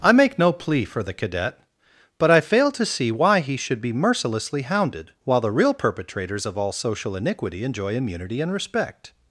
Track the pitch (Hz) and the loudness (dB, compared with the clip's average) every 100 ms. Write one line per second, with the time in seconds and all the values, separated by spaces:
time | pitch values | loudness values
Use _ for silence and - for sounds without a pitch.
0 | - 247 277 - 175 170 - 147 104 117 | 8 6 6 4 2 2 0 0 0 -4
1 | 95 90 104 87 104 - _ _ _ _ | -6 -4 -4 -2 -4 -6 _ _ _ _
2 | _ _ 160 165 156 226 285 285 226 - | _ _ 6 6 6 2 2 0 -4 -2
3 | 120 113 175 202 139 135 - 120 120 117 | -2 2 2 2 0 -6 -4 -4 -2 0
4 | 202 240 123 110 - 143 131 202 170 80 | 0 0 -2 -4 -4 -6 -2 -2 -2 -4
5 | 80 _ - 127 110 117 269 277 117 95 | -16 _ 0 2 2 2 2 2 -2 -2
6 | 92 104 92 101 110 95 101 - 120 107 | -8 -8 -6 -6 -6 -4 -4 -2 -4 -4
7 | 113 95 131 214 104 87 127 117 98 117 | -6 -4 -4 -4 -6 -6 -6 -6 -4 -4
8 | 127 85 92 127 165 196 - 233 185 - | -4 -6 -8 -6 -4 -6 -6 -6 -6 -10
9 | - _ _ | -20 _ _